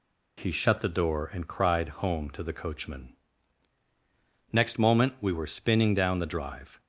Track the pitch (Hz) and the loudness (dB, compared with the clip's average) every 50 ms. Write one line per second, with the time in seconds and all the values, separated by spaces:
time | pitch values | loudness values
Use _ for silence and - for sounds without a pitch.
0 | _ _ _ _ _ _ _ - - 95 82 - - 117 107 - - 98 80 - | _ _ _ _ _ _ _ -6 -4 -4 -2 2 2 2 2 2 -2 -2 0 0
1 | 87 82 78 76 76 - - 90 80 - - - 98 90 85 85 82 78 - - | 0 0 0 -2 -4 -6 -6 -8 -8 -8 -2 0 2 2 2 2 -2 -4 -6 -4
2 | - 95 85 80 73 71 - - 85 82 80 - - 82 73 - - - 71 67 | -2 -2 -2 -2 -4 -8 -8 -8 -8 -8 -8 -6 -6 -8 -8 -8 -10 -10 -10 -12
3 | 65 62 _ _ _ _ _ _ _ _ _ _ _ _ _ _ _ _ _ _ | -14 -16 _ _ _ _ _ _ _ _ _ _ _ _ _ _ _ _ _ _
4 | _ _ _ _ _ _ _ _ _ _ - 113 117 - - - 110 113 117 113 | _ _ _ _ _ _ _ _ _ _ 2 2 2 2 2 4 4 6 6 6
5 | 127 135 131 - 104 98 87 80 78 - - - _ 117 113 113 113 107 101 98 | 4 2 0 -2 -2 -2 -2 -2 -4 -6 -8 -2 _ 2 4 4 4 4 4 2
6 | 92 92 92 90 87 80 - 82 71 69 - - 71 - - _ _ | 2 2 2 0 -2 -2 -4 -6 -6 -6 -10 -12 -16 -20 -20 _ _